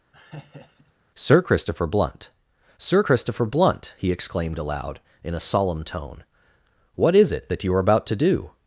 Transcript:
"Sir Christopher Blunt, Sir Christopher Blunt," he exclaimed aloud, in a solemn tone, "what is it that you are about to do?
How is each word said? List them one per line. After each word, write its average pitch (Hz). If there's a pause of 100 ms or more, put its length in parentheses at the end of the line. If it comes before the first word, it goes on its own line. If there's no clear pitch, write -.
(1160)
"Sir 165
Christopher 95
Blunt, 85 (480)
Sir 196
Christopher 123
Blunt," 143
he 92
exclaimed 85
aloud, 73 (240)
in 85
a 82
solemn 90
tone, 73 (680)
"what 170
is 196
it 73
that 90
you 92
are 92
about 104
to 110
do? 160 (140)